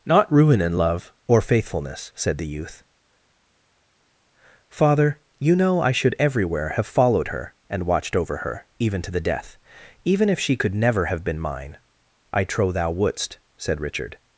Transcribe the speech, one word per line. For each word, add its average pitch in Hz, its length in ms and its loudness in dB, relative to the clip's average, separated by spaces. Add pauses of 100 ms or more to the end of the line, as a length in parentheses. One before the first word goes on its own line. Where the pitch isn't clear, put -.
"Not - 280 4
ruin 147 300 6
in 85 180 0
love 85 360 0 (140)
or 117 140 6
faithfulness," 82 760 -4
said 80 220 -2
the 78 100 -6
youth. 76 360 -12 (1800)
"Father, 147 500 2 (200)
you 156 160 2
know 185 260 2
I 127 120 2
should 123 240 2
everywhere 90 520 0
have - 180 -2
followed 120 400 2
her - 260 -10 (160)
and 90 160 -4
watched 85 300 -2
over 76 220 -2
her, - 280 -10 (140)
even 101 240 -2
to 95 80 -8
the 87 80 -2
death, - 380 -6 (460)
even 196 240 2
if 185 120 0
she 135 160 0
could 98 180 -2
never 107 320 0
have 87 180 -4
been 80 160 -4
mine." 69 380 -8 (540)
"I 101 120 0
trow 95 280 0
thou 85 180 -2
wouldst," - 480 -4 (200)
said 78 220 -4
Richard. 71 380 -8 (200)